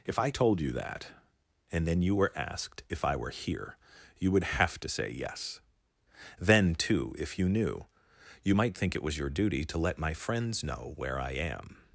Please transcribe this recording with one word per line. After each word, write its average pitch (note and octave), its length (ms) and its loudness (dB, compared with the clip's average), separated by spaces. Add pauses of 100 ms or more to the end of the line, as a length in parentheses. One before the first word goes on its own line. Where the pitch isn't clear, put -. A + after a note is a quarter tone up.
"If - 140 -2
I B2 100 2
told A2+ 340 4
you C#2 100 0
that, - 360 -6 (640)
and E2 160 2
then E2+ 140 4
you F#2+ 140 4
were G2 200 4
asked - 540 -8
if - 160 -2
I C#2+ 100 2
were A#1+ 140 -4
here, - 480 -6 (400)
you F#2 140 4
would F#2+ 120 4
have - 360 0
to - 80 -8
say A1 220 -4
yes. - 500 -8 (800)
Then, G2 340 6
too, D2+ 440 0
if D2 200 -6
you F#2 100 2
knew, G2 380 0 (560)
you G2 140 4
might G#2+ 220 2
think F#2 180 0
it - 80 -2
was D2+ 160 -2
your C#2+ 120 -4
duty D#2 340 0
to - 140 -4
let E2+ 200 0
my D#2 160 -2
friends A#2 480 -4
know A#1+ 340 -6
where C2 240 -4
I C2 120 -4
am. C2 460 -6 (160)